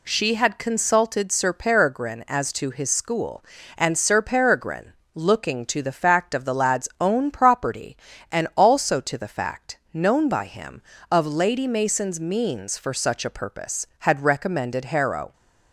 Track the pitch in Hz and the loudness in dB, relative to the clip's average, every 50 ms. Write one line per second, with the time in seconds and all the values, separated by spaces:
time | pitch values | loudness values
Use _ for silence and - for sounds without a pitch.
0 | _ - - - 214 220 233 220 247 226 202 - - 233 226 220 - - 226 220 | _ -4 -2 0 0 0 2 2 0 0 0 -2 -6 -4 -2 -2 0 4 4 4
1 | 226 226 - 208 202 190 - - - 185 175 _ - 226 233 214 180 139 131 - | 4 4 0 -4 -2 -2 -2 0 0 0 -2 _ 0 2 4 4 4 4 2 -4
2 | 120 113 113 117 - - 139 143 139 - - - 151 135 123 - 139 127 - - | -6 -6 -6 -8 -8 -2 -2 -2 -2 -2 -4 -4 -4 -4 -4 -4 -2 -2 -2 -2
3 | - - 233 220 123 71 58 - _ - - - - - - - 165 165 165 - | -2 -2 -4 -2 -2 -4 -6 -12 _ -20 -20 -20 -20 -20 -4 -2 0 0 0 0
4 | - - 208 220 220 - 247 254 254 247 202 127 - 101 71 60 53 - - _ | 2 4 4 2 2 2 0 2 4 4 4 2 0 -10 -10 -10 -14 -20 -20 _
5 | _ _ _ 165 160 180 220 220 - 170 135 123 117 - - 147 131 135 127 - | _ _ _ -2 2 2 2 2 0 -4 -4 -4 -6 -4 -4 -4 -4 -4 -6 0
6 | - 180 175 180 - _ - 127 131 135 127 135 131 131 131 127 - - - _ | 4 4 4 4 2 _ -4 -4 -2 -2 0 2 2 2 2 0 -2 -8 -6 _
7 | 175 190 220 254 277 285 - - 262 254 247 - - - - - - - - _ | 0 2 2 2 0 -2 0 4 6 6 6 4 0 -6 -6 -6 -12 -16 -18 _
8 | - - - - - _ - 165 160 - _ - 185 226 269 285 - - 185 135 | -20 -20 -20 -20 -12 _ -2 -2 -2 0 _ 6 8 8 6 4 2 0 -2 -2
9 | - - - 117 104 104 - - 95 90 - - _ - - _ _ _ - 160 | -2 -4 -8 -6 -8 -8 -6 -4 -4 -4 -6 -10 _ -20 -20 _ _ _ -4 0
10 | 170 196 240 302 320 277 180 110 101 92 - 95 80 67 65 - _ - - - | 2 2 4 4 2 2 0 -2 -4 -6 -12 -14 -14 -14 -16 -18 _ -20 -20 -20
11 | - _ 180 170 156 151 147 160 180 208 247 262 262 254 233 214 214 208 - - | -4 _ 0 2 2 0 0 2 2 2 0 0 -2 -2 -2 0 0 0 -2 -2
12 | 208 190 180 165 160 165 190 226 240 196 131 104 95 101 - - - 135 131 - | -4 -4 -4 -6 -6 -4 -2 -2 -2 -2 -4 -6 -8 -10 -10 -8 -6 -6 -6 -2
13 | - 131 117 - - 117 _ - - 101 _ - - - - - - _ _ _ | -2 -4 -4 -4 -6 -10 _ -8 -10 -10 _ -14 -12 -10 -8 -10 -10 _ _ _
14 | - 165 151 139 139 147 143 139 - 196 180 147 123 123 120 127 127 123 160 151 | -2 -2 0 2 2 0 0 0 -2 -4 -4 -4 -4 -4 -6 -6 -6 -4 -2 -2
15 | 139 120 87 76 69 - _ _ _ _ _ _ _ _ | 0 0 -2 -4 -8 -10 _ _ _ _ _ _ _ _